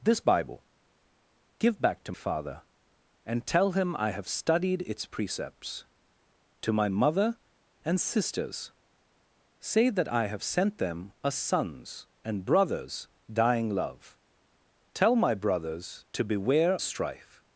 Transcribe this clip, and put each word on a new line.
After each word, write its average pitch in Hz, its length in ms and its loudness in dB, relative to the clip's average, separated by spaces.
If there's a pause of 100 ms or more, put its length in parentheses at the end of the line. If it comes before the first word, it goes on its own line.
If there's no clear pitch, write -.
This 226 160 4
Bible, 82 440 0 (960)
give 226 200 2
back 95 260 0
to 101 60 -8
father, 78 520 -4 (600)
and 117 220 -2
tell 190 240 2
him 180 240 0
I 107 160 0
have 95 160 -6
studied 175 560 0
its - 220 -6
precepts: - 800 -8 (800)
to 113 100 0
my 107 160 4
mother 160 480 2 (480)
and 180 160 0
sisters, - 720 -4 (880)
say 233 300 2
that 190 200 -2
I 117 160 0
have 101 160 -6
sent 202 360 0
them 90 340 -4 (100)
a 143 80 0
son's 120 760 -4 (160)
and 101 200 -4
brother's 117 640 0 (260)
dying 113 360 2
love; 80 500 -4 (760)
tell 226 220 4
my 160 200 4
brothers 87 760 -2
to 113 140 -2
beware 131 540 2
strife." - 640 -8 (120)